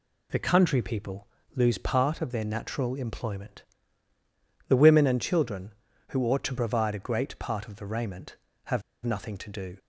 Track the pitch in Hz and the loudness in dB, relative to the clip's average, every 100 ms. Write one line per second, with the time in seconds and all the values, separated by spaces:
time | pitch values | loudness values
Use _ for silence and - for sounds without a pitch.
0 | _ _ _ - - 185 170 131 - 110 | _ _ _ -4 2 4 6 2 0 -6
1 | - 98 - _ _ 127 123 113 - 131 | -4 -10 -12 _ _ 2 4 4 0 2
2 | 135 156 143 120 107 107 117 - 123 135 | 2 0 -4 -2 -2 -4 -4 -4 -4 -2
3 | 120 - 113 101 107 - _ _ _ _ | -6 -4 -6 -6 -10 -18 _ _ _ _
4 | _ _ _ _ _ _ _ 127 156 151 | _ _ _ _ _ _ _ 8 8 8
5 | 143 127 - 175 139 95 98 - _ _ | 4 0 0 0 0 -4 -8 -16 _ _
6 | _ 131 120 135 - 127 113 117 110 101 | _ -2 0 0 -2 -4 0 0 0 -4
7 | - 113 139 - - 107 104 101 101 113 | -4 -2 -4 -6 -6 -6 -6 -10 -6 -4
8 | 113 92 - - _ _ - 123 - _ | -4 -8 -14 -20 _ _ -4 -4 -4 _
9 | 120 101 - 101 - 101 92 92 | -4 -4 -4 -8 -8 -8 -8 -10